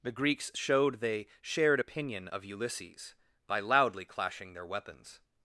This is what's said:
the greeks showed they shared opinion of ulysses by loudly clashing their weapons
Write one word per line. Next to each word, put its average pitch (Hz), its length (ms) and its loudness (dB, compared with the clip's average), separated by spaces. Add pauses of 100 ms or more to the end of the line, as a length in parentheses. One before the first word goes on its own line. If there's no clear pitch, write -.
the 127 80 -4
greeks 139 440 0
showed 139 400 4
they 110 320 -2 (140)
shared 151 380 4
opinion 120 520 -4
of 98 180 -6
ulysses 101 680 -8 (320)
by 104 140 0
loudly 107 440 4
clashing 92 500 -6
their 87 120 -10
weapons 87 540 -8 (240)